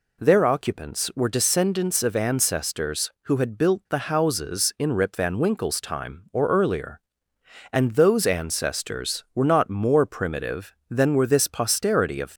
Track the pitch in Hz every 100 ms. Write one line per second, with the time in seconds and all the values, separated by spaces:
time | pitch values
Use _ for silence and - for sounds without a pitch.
0 | _ _ 117 202 135 139 - 101 76 -
1 | - - 120 123 - 180 190 190 180 -
2 | 123 107 110 131 - 82 73 - 76 76
3 | - _ - 135 123 107 165 190 _ 143
4 | - 156 160 110 76 98 - - 147 104
5 | 95 - 87 95 180 220 85 - - 73
6 | 64 76 101 117 139 185 175 85 - 73
7 | _ _ _ _ _ - - 127 127 113
8 | 175 233 107 87 82 - 76 - - 62
9 | 64 - _ - 139 160 - 101 110 151
10 | 131 - 87 73 64 73 101 _ _ 120
11 | 139 139 127 139 - - 117 - 202 202
12 | 87 69 69